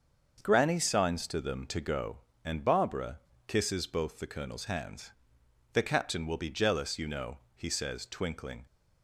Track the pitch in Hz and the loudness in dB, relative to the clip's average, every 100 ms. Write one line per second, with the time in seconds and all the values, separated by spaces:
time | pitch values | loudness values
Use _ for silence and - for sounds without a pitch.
0 | _ _ _ - - 107 147 175 - 110 | _ _ _ -8 6 6 6 4 4 4
1 | 90 85 - 82 73 65 64 87 76 71 | 4 2 -2 -2 -2 -4 -4 -4 0 -2
2 | 55 57 _ _ 82 80 71 175 151 69 | -2 -8 _ _ -6 0 4 4 2 -2
3 | 64 71 _ _ - 107 - 92 - 85 | -6 -10 _ _ 0 0 2 -2 -2 -2
4 | 78 - 80 80 67 58 - 87 53 52 | -2 -4 -10 -6 -8 -8 -4 -4 -4 -12
5 | - _ _ _ _ _ _ - - 151 | -18 _ _ _ _ _ _ -2 2 -2
6 | - 87 80 80 82 - 107 82 71 - | 0 -4 -2 -2 -4 2 2 2 -2 -4
7 | 78 71 62 65 _ _ 85 - 71 62 | -4 -4 -6 -10 _ _ -4 -4 -4 -6
8 | - - 87 76 69 60 62 _ _ _ | -10 -4 -4 -4 -8 -10 -16 _ _ _